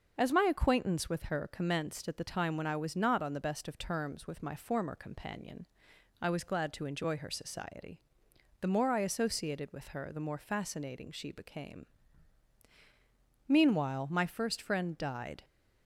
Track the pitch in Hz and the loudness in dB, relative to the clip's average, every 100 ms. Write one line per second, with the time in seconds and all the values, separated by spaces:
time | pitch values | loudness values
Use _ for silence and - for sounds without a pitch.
0 | _ - 247 330 392 - - 254 - 165 | _ 2 6 6 6 6 6 6 4 0
1 | - 165 - 147 147 - 175 170 151 - | 0 -2 0 -2 -2 -2 0 2 0 -6
2 | - - 165 190 170 156 156 151 156 180 | -8 -6 -4 0 0 0 0 -2 -2 2
3 | 226 233 147 143 151 151 - - - 165 | 2 2 0 -2 -2 -4 -8 -8 -4 -2
4 | 147 156 - 165 147 151 - 233 170 - | -2 -6 -10 -8 -6 -8 -2 0 0 -6
5 | - - - - - - 175 _ - - | -10 -10 -10 -10 -12 -14 -16 _ -20 -20
6 | _ _ 175 175 - 185 156 - 147 143 | _ _ 0 0 0 0 -2 -4 -6 -2
7 | 165 151 - - - - - - - 170 | -2 -2 -4 -8 -8 -8 -8 -12 -14 -16
8 | _ _ _ - _ _ 185 196 262 233 | _ _ _ -20 _ _ 2 4 4 4
9 | 196 - 226 - 160 143 - - - 139 | 2 2 0 0 -2 -4 -6 -10 -8 -8
10 | - 151 151 147 - 208 190 156 139 127 | -6 -4 -4 -6 -4 -4 -2 -6 -6 -8
11 | - - 147 - - 156 - - - _ | -12 -10 -10 -12 -12 -12 -12 -14 -18 _
12 | - - - _ _ _ - - - _ | -20 -20 -20 _ _ _ -20 -20 -20 _
13 | _ _ _ _ - 285 311 180 139 135 | _ _ _ _ 6 8 10 8 2 0
14 | 139 175 175 - 226 - - 196 175 160 | 0 2 2 0 -2 -2 0 0 0 -2
15 | 147 123 120 - - _ _ _ | -4 -2 -6 -10 -16 _ _ _